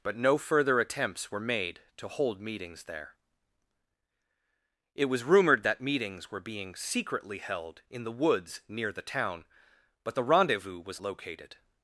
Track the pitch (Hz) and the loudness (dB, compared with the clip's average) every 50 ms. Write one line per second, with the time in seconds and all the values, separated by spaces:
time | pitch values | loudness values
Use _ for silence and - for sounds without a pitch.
0 | _ 104 101 113 123 131 143 147 - - 160 147 143 135 131 120 110 - - 143 | _ -4 -4 4 4 4 4 4 2 2 2 4 4 6 4 4 2 0 -2 -4
1 | 131 107 87 - - - - 101 110 120 120 107 92 85 85 - _ _ _ - | -2 -4 -4 -8 -10 -6 -6 -4 -2 -2 -2 -2 -2 -4 -8 -12 _ _ _ -14
2 | - 101 - - 143 123 104 92 104 113 110 98 90 85 85 80 - - 82 78 | -12 -10 -2 -2 -2 -2 -2 -4 -8 -8 -8 -8 -10 -12 -12 -16 -12 -10 -10 -10
3 | 73 - _ _ _ _ _ _ _ _ _ _ _ _ _ _ _ _ _ _ | -10 -14 _ _ _ _ _ _ _ _ _ _ _ _ _ _ _ _ _ _
4 | _ _ _ _ _ _ _ _ _ _ _ _ _ _ _ _ _ _ _ - | _ _ _ _ _ _ _ _ _ _ _ _ _ _ _ _ _ _ _ -2
5 | 139 131 131 123 117 135 180 202 190 160 139 113 - 107 107 - 127 139 143 135 | 0 2 2 0 4 6 8 8 10 8 6 6 6 0 0 0 -2 -2 -2 -2
6 | 113 98 95 90 - - 107 98 98 110 110 104 95 92 90 - - - - 240 | -2 -4 -8 -12 -12 -10 -10 -10 -8 -8 -10 -10 -10 -10 -12 -10 -8 -4 -4 -4
7 | 214 - - - - 98 101 92 - - 98 87 82 82 80 - _ _ - 120 | -2 -2 -6 -6 -6 -8 -10 -10 -6 -6 -6 -6 -6 -10 -14 -18 _ _ -12 -8
8 | 120 113 117 120 151 165 127 98 87 82 - - _ - 104 117 113 104 95 95 | -8 -8 -2 2 4 4 4 4 0 -8 -16 -16 _ -10 -6 -4 -4 -4 -6 -8
9 | - - - 135 120 101 87 82 82 _ _ _ _ _ _ _ _ _ _ _ | -12 -6 -4 -2 -2 -2 -4 -8 -12 _ _ _ _ _ _ _ _ _ _ _
10 | _ 113 - 135 120 123 156 185 196 147 113 101 90 98 90 87 87 95 90 - | _ -4 -2 -2 2 4 6 6 6 4 2 -2 -2 -8 -10 -10 -10 -10 -10 -6
11 | 95 101 95 - - 92 82 - 78 - - _ _ _ _ _ | -6 -6 -6 -6 -10 -12 -12 -14 -16 -20 -20 _ _ _ _ _